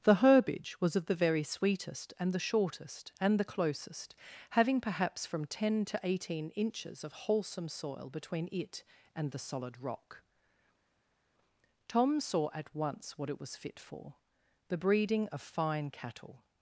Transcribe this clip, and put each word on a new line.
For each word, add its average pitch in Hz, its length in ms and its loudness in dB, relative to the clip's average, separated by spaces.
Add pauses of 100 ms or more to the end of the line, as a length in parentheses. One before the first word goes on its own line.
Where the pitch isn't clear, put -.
The 208 120 10
herbage - 640 6
was 175 140 2
of 175 100 2
the 190 100 0
very 160 280 4
sweetest, - 720 -2
and 185 140 0
the 180 80 -2
shortest, - 720 -2 (100)
and 202 180 4
the 202 60 2
closest, - 720 -4 (360)
having 233 300 4
perhaps 180 460 -2
from 151 180 -4
ten 214 400 -2
to - 160 -6
eighteen 180 500 -4
inches - 520 -6
of - 240 -10
wholesome 196 420 -2
soil 131 420 -8
between 165 400 -6
it - 320 -8 (320)
and 151 160 -4
the 135 80 -8
solid 123 400 -8
rock. - 440 -10 (1600)
Tom 277 320 2
saw 156 320 -2
at - 220 -10
once 151 420 -6
what 143 140 -6
it 143 100 -6
was 139 160 -12
fit - 240 -12
for - 360 -14 (520)
the 175 100 -4
breeding 208 540 2
of 143 120 -6
fine 151 500 0
cattle. - 520 -12 (180)